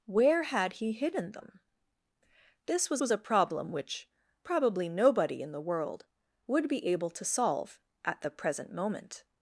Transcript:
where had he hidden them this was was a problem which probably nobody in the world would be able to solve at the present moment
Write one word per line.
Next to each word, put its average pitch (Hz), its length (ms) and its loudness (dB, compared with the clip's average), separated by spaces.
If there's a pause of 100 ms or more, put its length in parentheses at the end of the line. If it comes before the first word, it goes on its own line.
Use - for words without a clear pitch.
where 269 380 4
had 196 300 0
he 220 180 -4
hidden 262 400 -2
them - 280 -18 (1040)
this 349 240 0
was 269 120 0
was 202 120 2
a 208 60 4
problem 175 540 2
which - 380 -8 (360)
probably 233 440 0
nobody 170 540 4
in 151 100 -8
the 147 80 -6
world 160 460 -4 (400)
would 294 220 0
be 285 180 -2
able 175 240 0
to - 140 -12
solve - 560 -2 (240)
at - 180 -4
the 147 80 -4
present - 420 -4
moment - 520 -6 (180)